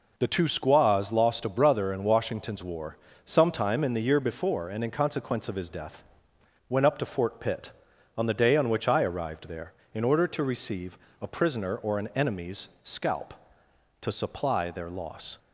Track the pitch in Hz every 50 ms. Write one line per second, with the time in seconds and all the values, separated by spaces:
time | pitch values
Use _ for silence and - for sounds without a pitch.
0 | _ _ _ _ 127 117 - - 170 147 - - - 131 139 151 139 110 101 98
1 | 101 98 113 110 113 117 107 - - 110 87 110 139 151 135 110 98 95 95 95
2 | 98 104 110 113 110 - 120 107 - - 104 92 92 90 85 80 78 78 - _
3 | _ - - - _ - - 160 160 170 170 - 110 101 107 135 156 131 120 113
4 | 110 123 143 147 131 120 - - - 196 165 95 85 87 98 110 117 113 - -
5 | 147 143 - 143 - - 123 110 - - 101 95 90 80 - 85 76 76 - -
6 | - - - _ _ _ _ _ _ _ _ _ _ _ 123 135 139 147 147 -
7 | 139 - - - 120 110 - - - 113 90 - - - - - _ _ _ _
8 | _ _ _ - 117 113 107 98 120 120 139 151 135 117 110 107 - 123 131 156
9 | 131 92 87 87 85 78 78 - - 82 82 80 80 - _ _ _ _ - 110
10 | 113 123 147 160 175 170 - - 147 131 123 - - - 107 92 90 92 - -
11 | - _ _ _ 107 - - - 170 165 131 117 98 92 101 117 - 107 104 104
12 | 101 - - 135 147 139 104 90 85 87 98 - - - _ _ _ - - -
13 | - 156 95 71 - - - - - _ - _ _ _ _ _ _ _ _ _
14 | - 113 101 - 107 - - - - 139 120 95 87 87 87 92 85 85 90 95
15 | 85 78 - - - - - - _ _